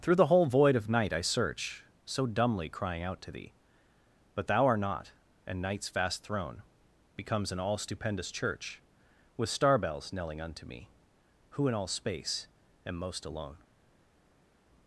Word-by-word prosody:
Through 175 - +5
the 185 0 +9
whole 175 0 +7
void 140 +2 +7
of 110 -3 0
night 115 -7 +3
I 80 - 0
search, 85 - -1 0.2
So 135 - -1
dumbly 115 - +1
crying 85 +4 -5
out 95 -1 -6
to - - -12
thee; - - -13 0.8
But - - -5
thou 130 - +5
art 120 -5 +5
not; 100 -1 -4 0.3
and 90 -1 -6
night's 95 +2 -3
vast - - -1
throne - - -6 0.5
Becomes 105 -4 -2
an 95 - -5
all 100 +3 -1
stupendous 105 -3 -4
church - - -4 0.6
With - - -1
star 140 -1 +6
bells 75 - -5
knelling 80 -5 -7
unto 80 -1 -10
me - - -15 0.6
Who 140 -1 +1
in 125 - +1
all 100 -3 -2
space - - -3 0.4
am 95 - -7
most 90 +1 -6
alone! 75 -1 -10
100 Hz, 160 wpm, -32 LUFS, 85-120 Hz, 0.8 s, the